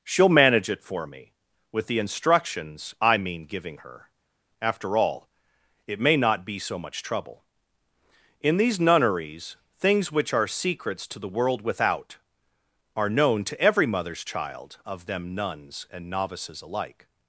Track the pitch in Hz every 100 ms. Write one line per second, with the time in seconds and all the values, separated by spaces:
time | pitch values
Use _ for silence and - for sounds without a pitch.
0 | - - 185 156 135 117 98 95 - 92
1 | 76 67 - _ _ _ _ 110 110 117
2 | 104 - 160 165 - - 78 76 - -
3 | 113 110 92 85 76 95 82 73 67 62
4 | - _ _ _ _ _ 113 - 95 107
5 | 92 65 _ _ _ _ _ _ - 104
6 | 131 156 120 104 92 101 - 92 80 -
7 | - 110 73 - _ _ _ _ _ _
8 | _ _ _ _ 147 175 240 196 165 165
9 | 117 90 78 78 - - _ _ 190 208
10 | 180 151 147 120 104 - 180 165 110 92
11 | - 110 98 98 127 123 110 - 110 82
12 | - - _ _ _ _ _ _ _ -
13 | 104 117 147 110 101 - 185 208 139 95
14 | 85 82 - 87 73 64 71 - 107 95
15 | 92 95 87 95 101 78 71 - - 90
16 | 87 95 95 90 - - 80 104 73 _
17 | _ _